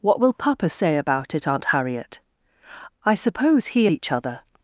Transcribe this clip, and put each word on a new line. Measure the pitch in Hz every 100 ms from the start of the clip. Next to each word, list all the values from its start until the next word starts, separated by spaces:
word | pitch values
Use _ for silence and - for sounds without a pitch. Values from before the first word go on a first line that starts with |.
"What | 202 -
will | 254
papa | - 294 277 175
say | - 175 151
about | 143 135 135
it, | 156 151
Aunt | 139 -
Harriet?" | 143 127 120 - - _ _ _ _ - - - _
"I | - 214
suppose | 233 - 294 302 - 247
he | 214
each | 160 -
other." | 127 127 120 _ _